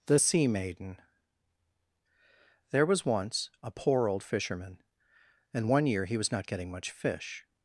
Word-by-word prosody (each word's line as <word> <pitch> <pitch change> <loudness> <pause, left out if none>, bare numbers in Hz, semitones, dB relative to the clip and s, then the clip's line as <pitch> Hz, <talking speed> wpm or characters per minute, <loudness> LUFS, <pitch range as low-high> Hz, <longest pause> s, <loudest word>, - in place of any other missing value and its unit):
The 145 - +7
Sea 150 +1 +6
Maiden 95 -3 -4 1.7
There 145 +3 +5
was 195 -3 +3
once 110 -4 -1
a - - -9
poor 130 -4 +2
old 100 -1 -2
fisherman, 95 -3 -5 0.7
and 115 +2 0
one 145 +3 +5
year 100 -8 +1
he 115 +4 -3
was 105 -1 +1
not 95 - -3
getting 90 -3 -6
much 90 0 -7
fish. - - -5
105 Hz, 150 wpm, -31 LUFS, 95-135 Hz, 1.7 s, The